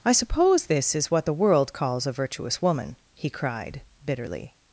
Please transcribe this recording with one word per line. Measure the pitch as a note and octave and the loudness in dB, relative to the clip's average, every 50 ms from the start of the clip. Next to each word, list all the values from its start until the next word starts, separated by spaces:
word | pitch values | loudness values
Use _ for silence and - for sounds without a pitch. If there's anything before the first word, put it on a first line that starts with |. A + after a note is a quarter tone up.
| _ | _
"I | A#3 B3 | 2 2
suppose | - B3 - - D4 F4 F#4+ F#4+ D#4+ - | 2 2 0 2 4 6 6 6 4 2
this | - D#3+ C#3 C3 - - | 2 0 0 0 0 -2
is | D#3 D3 - | -2 0 0
what | E3+ E3 - | 0 0 2
the | - D3+ | 0 0
world | D#3 G#3 G#3 F3 C#3+ C#3 - - | 2 4 4 6 4 4 2 -2
calls | - D#3 B2+ B2 B2 C#3+ | -4 -2 -2 -2 -2 -4
a | C#3+ B2 | -4 -4
virtuous | - C3+ C3 - - - - - - | -4 -6 -6 -6 -8 -6 -6 -4 0
woman," | - F3+ E3 C3 - - - _ _ _ _ | 0 0 0 0 -4 -8 -12 _ _ _ _
he | - - C#3+ | -8 -8 -6
cried, | - - - C3 A#2+ A2+ F#2 - - C3+ - _ _ _ C#3+ | -6 -4 -6 -6 -6 -6 -8 -10 -12 -14 -16 _ _ _ -6
bitterly. | D3 C#3 B2 A#2 - F2 A#1+ - - _ _ _ _ | -6 -6 -6 -6 -8 -8 -10 -12 -14 _ _ _ _